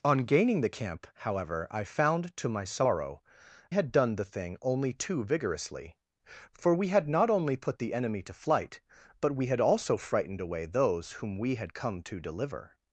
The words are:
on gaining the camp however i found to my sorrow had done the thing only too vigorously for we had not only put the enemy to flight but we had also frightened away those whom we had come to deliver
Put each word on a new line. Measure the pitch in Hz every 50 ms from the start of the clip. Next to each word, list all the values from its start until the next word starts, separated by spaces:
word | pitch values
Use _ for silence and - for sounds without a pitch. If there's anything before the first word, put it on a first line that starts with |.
| -
on | 147 143 135 123
gaining | 107 139 156 220 254 233 165
the | 117 101
camp | - - 113 95 82 85 - - _
however | - - 113 101 95 90 78 82 82 82 -
i | - 110 101
found | - - - 151 151 165 170 175 175 _
to | - - 131
my | 110 104 98
sorrow | - - - 135 127 98 82 71 69 73 - _ _ - - - - - - _ _
had | 175 202 175 127
done | - 147 127 117 110
the | 101 101
thing | - - 101 90 87 92 -
only | - 131 127 135 135 131
too | 123 _ - - 190 143 107
vigorously | 101 147 160 135 95 78 73 - - 76 67 - 82 - _ _ _ _ _ _ - - - - -
for | _ - - 175 170
we | 170 202 180
had | 190 202 160 147
not | 151 165 220 226
only | 220 190 165 147 135
put | 127 - 147 123 -
the | 120 107 -
enemy | 123 127 113 107 101 -
to | - -
flight | - - 143 131 110 87 - - - _ _ - - - - _ _
but | - 143 143
we | 131 131
had | 123 135 120
also | 110 127 196 226 - - 123
frightened | 101 - - - 107 80 80 98 92
away | 92 85 87 82 82
those | 82 87 127 139 110 90 85 85 -
whom | - - 123 107 98 95
we | 113 131 131
had | 110 107 82
come | _ - - 120 101 87
to | 85 - 107 90
deliver | 80 80 78 92 131 143 - 64 - - _ _ _ _